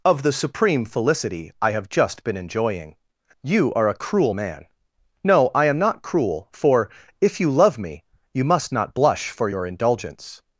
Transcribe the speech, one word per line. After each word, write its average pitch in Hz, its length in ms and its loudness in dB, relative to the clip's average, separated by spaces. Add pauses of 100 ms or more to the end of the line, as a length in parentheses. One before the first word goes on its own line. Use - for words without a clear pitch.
"Of 156 200 2
the 147 100 2
supreme 151 520 0
felicity 110 640 -2 (100)
I 110 120 2
have 104 140 -6
just - 360 0
been 110 120 -4
enjoying." 92 600 -4 (480)
"You 156 320 0
are 113 120 4
a 101 60 2
cruel 151 400 0
man." 92 360 -8 (580)
"No, 170 320 4
I 147 100 2
am 147 140 0
not 208 220 -2
cruel, 95 500 -4
for, 127 360 2 (320)
if 202 200 0
you 170 100 0
love 151 280 4
me, 82 260 -12 (280)
you 127 120 -2
must 160 260 0
not 113 240 -2
blush 127 360 0
for 110 200 -4
your 95 180 -4
indulgence. 90 760 -4 (180)